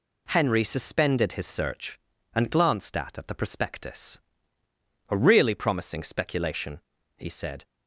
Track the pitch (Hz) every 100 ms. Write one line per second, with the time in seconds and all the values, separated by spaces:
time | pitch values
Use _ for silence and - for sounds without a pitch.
0 | _ _ - 180 143 113 110 135 - -
1 | 147 131 104 - 90 - 73 62 - -
2 | _ _ _ 120 113 156 170 104 - 82
3 | 69 - - - 104 - - - - -
4 | - - _ _ _ _ _ _ _ _
5 | _ 101 139 220 127 104 107 90 - 80
6 | - - 90 87 82 - - 73 _ _
7 | _ _ 85 - 78 67 - _